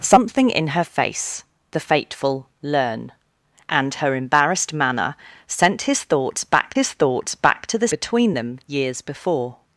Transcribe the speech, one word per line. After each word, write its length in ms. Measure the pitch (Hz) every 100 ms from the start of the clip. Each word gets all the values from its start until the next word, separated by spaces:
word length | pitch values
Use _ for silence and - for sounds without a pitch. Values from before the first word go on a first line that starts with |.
Something 460 | - 254 220 - 254
in 200 | - 160
her 140 | 160
face, 600 | 170 - - - - - - _ _
the 100 | 156
fateful 720 | - 151 - - 139 135 - _
"learn," 480 | 143 147 123 117 117 _ _ _ _ _ -
and 240 | 156 135
her 220 | - 147
embarrassed 580 | 131 131 147 147 190 -
manner, 420 | 151 135 123 92 - - -
sent 380 | - - 175 -
his 180 | - 285
thoughts 420 | - 151 131 -
back 300 | - - -
his 180 | 262 262
thoughts 440 | - 139 123 -
back 320 | - 147 - -
to 60 | 220
the 100 | 233
between 480 | - - 233 240
them 240 | 135 117 123 -
years 340 | 143 131 127
before. 560 | - 139 185 156 123 127 _